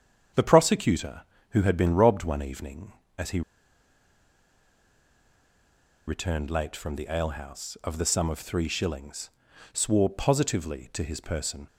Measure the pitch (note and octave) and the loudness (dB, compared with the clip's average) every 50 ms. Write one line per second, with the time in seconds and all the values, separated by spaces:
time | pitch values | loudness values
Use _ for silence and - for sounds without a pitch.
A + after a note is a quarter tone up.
0 | _ _ _ _ _ _ _ - - - - D#3+ - - G#3+ - - - F2+ - | _ _ _ _ _ _ _ 0 4 8 8 8 8 6 0 2 2 2 0 0
1 | - D2 A#1 - - _ _ _ _ _ - G#2+ F2+ G2 F2+ E2 F#2 E2+ E2+ F2+ | -2 -8 -14 -16 -20 _ _ _ _ _ 0 2 4 4 4 4 4 4 6 8
2 | A2 A#2+ G2+ F#2 E2 E2+ D2 C#2+ D2 C2+ C2+ - - C#2+ C#2 D#2 G2 G#2 - _ | 8 6 6 4 -4 -4 -4 -4 -4 -8 -10 -10 -12 -12 -12 -14 -16 -18 -20 _
3 | _ _ _ - F2 - - F2 E2 _ _ _ _ _ _ _ _ _ _ _ | _ _ _ -10 -8 -4 -4 -4 -4 _ _ _ _ _ _ _ _ _ _ _
4 | _ _ _ _ _ _ _ _ _ _ _ _ _ _ _ _ _ _ _ _ | _ _ _ _ _ _ _ _ _ _ _ _ _ _ _ _ _ _ _ _
5 | _ _ _ _ _ _ _ _ _ _ _ _ _ _ _ _ _ _ _ _ | _ _ _ _ _ _ _ _ _ _ _ _ _ _ _ _ _ _ _ _
6 | _ - D#2 - - F2 E2 D#2 D2 C#2 D#2+ D#2+ D2+ D2 - - - D#2 D2 C#2 | _ -8 -8 -4 -2 -2 -2 -2 -2 -2 -2 -2 -2 -4 -8 -10 -8 -8 -6 -6
7 | D2 - D#2+ E2 E2 D2+ D2 C#2+ C#2+ C#2 - - - - - - - E2+ D#2+ D#2+ | -6 -4 -2 -2 -2 -2 -4 -8 -12 -14 -14 -14 -14 -14 -14 -8 -8 -8 -4 -2
8 | E2 - - F#2+ E2+ E2 D#2 - - - - F2+ E2 D#2 - - G2+ F2 D2+ C2+ | -2 0 0 0 0 0 -2 -6 -8 -4 -2 -2 -2 -2 -2 -2 -2 -4 -4 -6
9 | C#2 C#2+ - - - - _ _ _ _ _ - - - _ - - - G#2+ G#2 | -12 -14 -14 -16 -16 -16 _ _ _ _ _ -20 -20 -12 _ -6 -2 2 4 4
10 | G2 F#2+ - - - C#3 C#3 C#3 C#3+ - - F#2 D#2+ D#2+ D2 C2 B1+ - - - | 4 2 0 0 0 2 2 2 0 -2 -2 -4 -4 -6 -10 -10 -12 -12 -8 -6
11 | E2 C#2+ - - - - F#2 D2+ C#2+ - - C#2+ C#2+ - _ | -6 -6 -6 -10 -6 -6 -6 -4 -4 -6 -10 -10 -16 -18 _